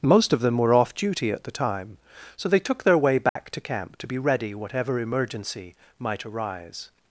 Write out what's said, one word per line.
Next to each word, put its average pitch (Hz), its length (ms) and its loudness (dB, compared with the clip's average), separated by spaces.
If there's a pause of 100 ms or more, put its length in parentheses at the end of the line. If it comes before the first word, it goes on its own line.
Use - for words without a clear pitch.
Most 185 300 6
of 131 60 2
them 120 180 2
were 117 160 4
off 123 220 4
duty 180 360 -2
at - 120 -6
the 117 80 -10
time, 101 480 -6 (360)
so - 140 -6
they 190 100 6
took 254 240 -2
their 180 140 6
way 135 220 4
back - 320 -2
to - 100 -10
camp 104 380 -8
to - 80 -10
be 127 100 -6
ready 127 380 -2
whatever 123 440 -4
emergency 113 760 -6 (240)
might 107 260 -6
arise. 104 640 -10 (200)